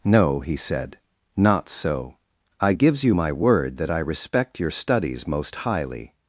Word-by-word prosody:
"No," 100 Hz, -10 st, +5 dB
he 65 Hz, -, -4 dB
said, 65 Hz, 0 st, -5 dB, 0.4 s
"not 100 Hz, -1 st, +4 dB
so! 65 Hz, -1 st, -4 dB, 0.4 s
I 100 Hz, 0 st, +4 dB
gives 140 Hz, -, +3 dB
you 115 Hz, -6 st, +5 dB
my 85 Hz, -5 st, +1 dB
word 65 Hz, -2 st, +2 dB
that -, -, -3 dB
I 80 Hz, -, 0 dB
respect 80 Hz, 0 st, -2 dB
your -, -, -2 dB
studies 60 Hz, -1 st, -1 dB
most 75 Hz, 0 st, -4 dB
highly. 65 Hz, -2 st, -5 dB
80 Hz, 160 wpm, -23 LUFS, 65-100 Hz, 0.4 s, No